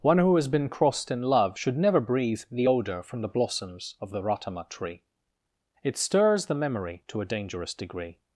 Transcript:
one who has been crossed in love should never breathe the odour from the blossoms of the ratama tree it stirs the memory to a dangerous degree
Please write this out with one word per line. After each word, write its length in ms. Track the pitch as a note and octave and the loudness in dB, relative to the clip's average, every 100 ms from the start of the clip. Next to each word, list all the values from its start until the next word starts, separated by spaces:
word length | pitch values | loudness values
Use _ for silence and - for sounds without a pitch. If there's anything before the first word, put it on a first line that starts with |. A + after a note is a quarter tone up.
one 160 | C#3+ F3+ | 4 6
who 180 | F3+ | 6
has 120 | F3 C#3 | 4 4
been 220 | D3 C#3 | 0 -2
crossed 420 | - D3 - - | 2 2 2 -6
in 100 | B2 | -4
love 380 | B2+ C3 G2 - | 2 4 4 0
should 200 | C3 B2+ | -2 2
never 220 | G3+ F3+ | 4 4
breathe 440 | A#2 A#2+ A#2+ A2 - | 2 0 0 -2 -4
the 180 | A#2+ B2 | 0 2
odour 340 | B2+ G#2 F2+ | 2 0 -6
from 220 | - B2 | -8 -8
the 60 | G#2+ | -4
blossoms 680 | A#2+ A#2 - F#2+ F2+ - - | -2 -2 -4 -8 -12 -14 -12
of 120 | G2 | -8
the 100 | G2+ | -4
ratama 480 | G2+ G2+ - F2+ E2 | -2 -2 -4 -10 -12
tree 320 | - F2 F2 _ _ _ _ _ _ _ _ | -10 -10 -10 _ _ _ _ _ _ _ _
it 140 | C#3+ - | -6 -4
stirs 480 | - F#3+ G#3+ G#3 | 0 4 4 2
the 100 | - | 0
memory 480 | D3 D3 A2+ F2 F2+ - | -2 -2 -2 -4 -8 -8
to 140 | A2 | -6
a 40 | |
dangerous 480 | F#2+ A2 G2 F2+ E2+ | -4 -4 -4 -8 -8
degree 460 | - F#2 F2+ E2+ E2 _ | -10 -10 -8 -10 -14 _